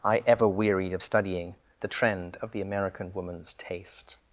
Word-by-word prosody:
I 105 Hz, +3 st, +4 dB
ever 120 Hz, -2 st, +7 dB
wearied 95 Hz, -2 st, +2 dB
of 95 Hz, -, -2 dB
studying 90 Hz, -4 st, 0 dB, 0.3 s
the -, -, -4 dB
trend 90 Hz, -6 st, 0 dB
of 110 Hz, -, -8 dB
the 105 Hz, -, -4 dB
American 95 Hz, -2 st, -4 dB
woman's 90 Hz, -3 st, -9 dB
taste. -, -, -10 dB
95 Hz, 165 wpm, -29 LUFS, 90-105 Hz, 0.3 s, ever